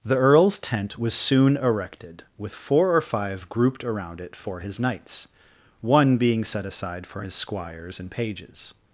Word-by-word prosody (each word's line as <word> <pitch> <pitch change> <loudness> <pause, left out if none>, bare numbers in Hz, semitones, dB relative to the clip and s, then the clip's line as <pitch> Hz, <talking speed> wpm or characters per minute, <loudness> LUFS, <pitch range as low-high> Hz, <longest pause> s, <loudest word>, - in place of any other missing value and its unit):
The 130 - +1
earl's 155 +10 +6
tent 105 -4 -4
was 115 -1 -2
soon 135 +1 +5
erected, 100 -9 -4
with 105 0 -10
four 170 +5 +2
or 165 - +5
five 95 - -6
grouped 130 +3 0
around 100 -7 -7
it 90 - -13
for 95 -3 -10
his 100 +4 -9
knights, 125 -6 -4 0.5
one 135 +2 +5
being 120 -2 +1
set 105 -2 -3
aside 90 -2 -7
for 100 - -12
his 95 -1 -9
squires 85 -3 -7
and 90 0 -12
pages. 105 -7 -8
110 Hz, 170 wpm, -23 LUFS, 95-130 Hz, 0.5 s, earl's